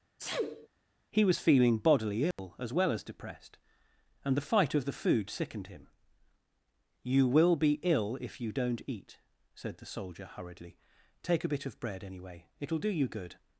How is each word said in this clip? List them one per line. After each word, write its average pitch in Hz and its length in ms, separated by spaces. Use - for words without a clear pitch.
He 214 140
was 190 160
feeling 123 380
bodily 110 460
ill 98 340
as 120 140
well 165 200
as 104 100
depressed; - 560
and 135 120
the 139 100
fight 180 300
of 131 80
the 131 80
food 120 360
sickened 107 380
him. 76 220
"You 131 240
will 160 300
be 151 260
ill 123 380
if - 200
you 113 120
don't 123 340
eat," 110 320
said - 260
the - 120
soldier 95 360
hurriedly. 87 520
"Take 170 220
a 156 80
bit 139 160
of - 140
bread, 98 240
anyway; 92 420
it'll 156 180
do 202 120
you 147 180
good." 92 300